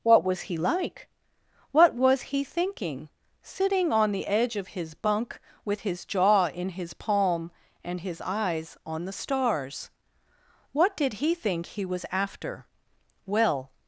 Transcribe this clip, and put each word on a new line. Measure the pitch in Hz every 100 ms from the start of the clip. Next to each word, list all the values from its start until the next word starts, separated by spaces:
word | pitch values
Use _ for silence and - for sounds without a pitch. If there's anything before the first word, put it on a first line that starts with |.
What | 226 226
was | 180 185
he | - 165
like? | 175 339 330 - - _ _ _ _ _ _
What | 302 339
was | 240 262 262
he | - 277
thinking, | 277 - 370 - 175 131 151 _ _ _
sitting | - - 381 381 349
on | 220 214
the | 196 -
edge | 208 240
of | 214 185
his | - 160
bunk | 156 208 208 214 - - -
with | - 202
his | 214 180
jaw | - 196 190 208 170
in | - 185
his | 175 170
palm | - - 202 196 170 165 _ _ _
and | 175 180
his | 185 165
eyes | - 208 202 160 160 -
on | - 160
the | 180
stars? | - - 269 254 160 135 - - _ _ _ _ _ _ _ _
What | 285 381
did | - 277
he | 214 302
think | 339 208 170
he | 170 -
was | 185 180 -
after? | 190 196 - 147 101 - _ _ _ _ _
Well | - 208 214 139 139 _